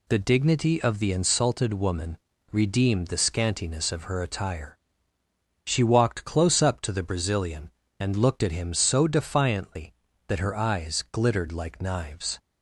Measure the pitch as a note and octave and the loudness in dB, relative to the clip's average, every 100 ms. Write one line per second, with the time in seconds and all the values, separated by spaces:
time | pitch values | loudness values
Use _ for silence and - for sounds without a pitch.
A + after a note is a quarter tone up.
0 | _ A#2 G2 B2+ D3 D#3 D#3+ E3 B2 G#2 | _ 0 4 4 4 2 2 2 0 0
1 | G2+ F#2 F2+ - A#2+ - A#2+ G2+ G2 E2 | 0 0 0 2 0 0 -2 0 0 -2
2 | D#2+ E2 _ _ _ G#2+ G#2 A#2+ B2+ G2 | -6 -10 _ _ _ 0 2 4 2 2
3 | E2+ E2+ - - A2+ G2 E2+ D#2+ - E2+ | -2 -2 -2 0 -2 -2 -6 -4 -4 -6
4 | E2+ F#2 F2 - G2 E2+ C#2+ _ _ _ | -6 -6 -6 -4 -6 -6 -12 _ _ _
5 | _ _ _ _ _ _ - - A#2 A#2+ | _ _ _ _ _ _ -4 0 4 6
6 | A#2 - - D3+ E3+ - D3+ C3+ - G2 | 4 -2 -2 2 4 4 2 0 -6 -4
7 | E2+ F2+ F2 G#2 F2+ D2+ D#2 _ _ _ | -4 -4 0 0 -2 -8 -14 _ _ _
8 | G2 G2 B2+ - G2+ D#2+ E2+ E2+ - B2+ | -2 2 2 2 -2 -2 -4 -2 2 2
9 | D#3+ D3+ - D3 C3+ G2+ F2 - D2+ _ | 2 2 0 0 2 0 -4 -12 -14 _
10 | _ _ - F#2+ G2 G#2 A2+ G2 D#2+ - | _ _ -4 -2 -2 -2 -2 -2 -4 -8
11 | - - A#2+ G2+ D#2+ E2+ E2 - F#2+ F#2 | -6 0 0 0 -4 -6 -8 -6 -4 -4
12 | D2+ D2 - - _ _ | -6 -8 -8 -8 _ _